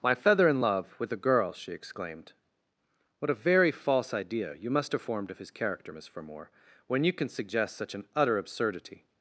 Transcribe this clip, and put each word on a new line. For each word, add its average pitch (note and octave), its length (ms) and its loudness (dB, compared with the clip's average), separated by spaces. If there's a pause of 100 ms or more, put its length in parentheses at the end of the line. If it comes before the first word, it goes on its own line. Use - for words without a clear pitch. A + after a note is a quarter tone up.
"My B2 120 4
feather F#3+ 340 6
in C3 140 4
love G2 360 0
with A#2 140 -6
a A#2 40 -4
girl!" G#2+ 360 2
she - 200 -12
exclaimed. E2 600 -12 (880)
"What D3+ 120 -4
a D3 40 0
very F3 360 4
false C3 440 0
idea G2 400 -4
you G2 160 -8
must C#3 220 -2
have C3 100 -2
formed G2+ 320 -6
of - 60 -12
his F#2+ 120 -14
character, G2 420 -6
Miss D#2+ 160 -16
Fermor, D#2 440 -14 (360)
when C3 160 0
you F3 120 2
can C#3+ 140 -4
suggest G#2+ 480 -4
such - 180 -8
an G2+ 100 -10 (100)
utter B2+ 220 2
absurdity!" - 720 -6 (140)